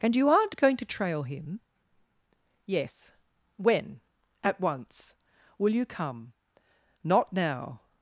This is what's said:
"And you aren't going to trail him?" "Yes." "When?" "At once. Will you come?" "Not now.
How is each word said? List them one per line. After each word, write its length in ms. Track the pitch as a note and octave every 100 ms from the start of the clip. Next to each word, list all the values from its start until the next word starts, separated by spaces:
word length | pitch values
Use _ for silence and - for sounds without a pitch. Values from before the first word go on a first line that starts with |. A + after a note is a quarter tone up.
"And 140 | A#3
you 140 | A#3+ C#4
aren't 260 | E4+ G#4+
going 220 | - C4+ C4
to 80 |
trail 380 | - - F#3 D#3
him?" 360 | B2+ C#3 C3+ G#3 _ _ _ _ _ _ _ _ _ _
"Yes." 460 | - F#3 - - - _ _ _ _ -
"When?" 420 | G3+ G#3 - C#3 _ _ _ _
"At 180 | G3+ -
once. 560 | F#3 C3+ A#2 - - _ _ _ _ _
Will 160 | G3+
you 120 | A3+ B3
come?" 480 | - D#3 A#2 A#2 _ _ _ _ _ _ _
"Not 300 | D#3+ G3 -
now. 480 | F#3 E3 B2+ C3 B2 _ _